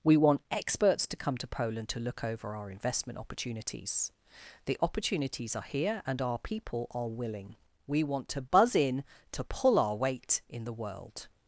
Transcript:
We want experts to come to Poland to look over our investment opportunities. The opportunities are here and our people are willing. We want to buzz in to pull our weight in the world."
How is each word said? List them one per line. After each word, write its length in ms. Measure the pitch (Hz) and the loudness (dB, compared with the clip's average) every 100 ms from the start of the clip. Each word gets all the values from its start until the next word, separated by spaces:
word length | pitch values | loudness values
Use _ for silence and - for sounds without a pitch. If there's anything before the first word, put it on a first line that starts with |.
We 140 | 156 156 | 8 8
want 240 | 151 143 _ | 8 6 _
experts 560 | 214 - - 202 151 - | -6 -4 4 4 4 -2
to 100 | - | -4
come 200 | - 127 | -4 -4
to 100 | - | -6
Poland 420 | - 117 113 110 | -2 -2 -2 -6
to 100 | - | -4
look 240 | 117 - | -4 -4
over 320 | 113 113 107 | -6 -4 -6
our 140 | 107 101 | -8 -8
investment 500 | 98 113 - - 113 | -4 -2 -2 -4 -10
opportunities. 920 | 113 - 123 113 - - 95 - - _ _ - - - | -8 -6 -6 -6 -6 -8 -6 -4 -4 _ _ -20 -20 -10
The 120 | - 131 | -4 0
opportunities 760 | 170 - - 175 135 - 117 | 0 0 -2 -2 -2 -4 -6
are 80 | 110 | -6
here 380 | - 139 180 220 | -4 -2 -2 -2
and 160 | - 131 | -4 -2
our 160 | 123 120 | -2 -2
people 500 | - 214 - 117 120 | -4 -8 -4 -6 -4
are 160 | 123 117 | -6 -6
willing. 480 | 113 117 104 98 107 _ _ - | -4 -6 -6 -10 -18 _ _ -2
We 160 | 147 | 0
want 260 | 147 139 - | 0 -2 -4
to 120 | 143 | -8
buzz 340 | 131 185 240 | 4 6 8
in 280 | 180 135 131 - - _ | 6 4 0 -4 -18 _
to 120 | - | -8
pull 380 | - - 262 202 | -6 2 4 6
our 160 | 107 | 4
weight 460 | 107 131 131 - - _ | 0 -2 -2 -4 -4 _
in 160 | 117 | -8
the 80 | 113 | -8
world." 560 | 113 104 92 92 - - _ | -6 -6 -8 -12 -14 -16 _